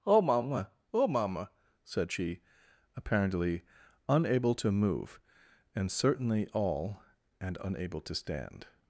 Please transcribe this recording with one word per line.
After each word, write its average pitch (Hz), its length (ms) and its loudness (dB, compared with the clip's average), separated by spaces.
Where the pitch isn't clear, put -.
'Oh, 214 160 8
mamma! 123 500 0
oh, 254 140 2
mamma!' 101 440 -2
said - 280 -2
she, 85 300 -4
apparently 90 640 0
unable 123 480 2
to 117 180 0
move, 98 480 0
and 95 160 -2
certainly 120 600 0
all 95 520 -2
and 92 240 -6
unable 90 380 -4
to - 140 -8
stand. 60 500 -8